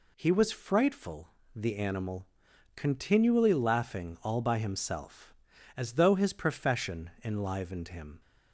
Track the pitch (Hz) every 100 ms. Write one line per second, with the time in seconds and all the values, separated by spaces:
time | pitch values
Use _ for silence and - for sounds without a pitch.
0 | _ _ 160 185 214 - - 202 277 -
1 | 90 76 80 _ _ 110 110 104 101 95
2 | 92 92 - _ _ _ _ - 147 135
3 | - 208 233 233 226 160 117 117 120 101
4 | 87 82 110 117 123 113 110 95 - 80
5 | 71 - - - _ - - - 117 123
6 | 180 190 196 - 165 - 143 120 - 85
7 | 87 - 113 104 98 95 90 92 82 85
8 | 76 78 _ _ _